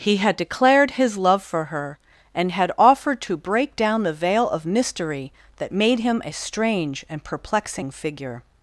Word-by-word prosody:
He 205 0 +2
had 200 -1 +2
declared 260 - +4
his 255 -4 0
love 190 0 +3
for 165 -4 -4
her, 145 -2 -8 0.3
and 175 +2 -1
had 180 -1 0
offered 270 +2 +5
to 180 - -4
break 220 - -2
down 220 -1 +1
the 170 - -1
veil 180 +9 +1
of 160 - -5
mystery 165 - -3 0.3
that - - -7
made 220 +6 +2
him 230 -1 -1
a 150 - -9
strange 185 -10 -3
and 155 -2 -11
perplexing 155 -3 -5
figure. 135 -4 -9
190 Hz, 175 wpm, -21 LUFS, 155-225 Hz, 0.3 s, offered